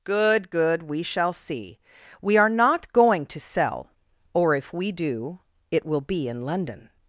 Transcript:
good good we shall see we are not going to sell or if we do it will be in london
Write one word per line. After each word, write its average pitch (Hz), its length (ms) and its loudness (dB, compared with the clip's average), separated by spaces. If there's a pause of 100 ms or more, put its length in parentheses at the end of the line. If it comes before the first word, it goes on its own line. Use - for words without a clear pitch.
good 214 480 0
good 165 340 0
we 151 200 -6
shall 175 300 -2
see 104 460 -8 (420)
we 208 160 2
are 214 120 6
not 240 440 0
going 220 340 4
to - 120 -10
sell 120 520 -2 (420)
or 165 220 4
if - 180 -6
we 185 180 -4
do 156 480 -6 (320)
it 160 140 0
will 151 160 -2
be 147 260 -4
in 120 140 -6
london 135 480 -6 (180)